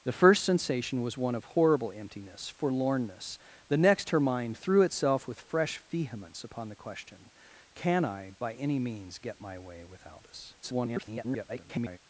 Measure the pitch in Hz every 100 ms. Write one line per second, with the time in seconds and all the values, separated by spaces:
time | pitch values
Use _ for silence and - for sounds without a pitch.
0 | - - 185 202 - 180 - 127 120 131
1 | 120 131 127 120 - 170 160 147 113 101
2 | 101 104 98 92 - - 147 131 131 135
3 | 113 92 - - - - - 147 180 196
4 | - 160 139 123 117 110 - 196 185 -
5 | 143 135 - 117 - 160 151 - - 170
6 | 139 107 85 - 117 - 110 104 113 98
7 | - 95 98 - - - - - 180 180
8 | 139 98 95 95 120 120 143 139 123 110
9 | 92 - 120 104 101 92 92 85 85 92
10 | 76 73 - - - - - 123 117 117
11 | - 113 117 127 - 127 - - 117 90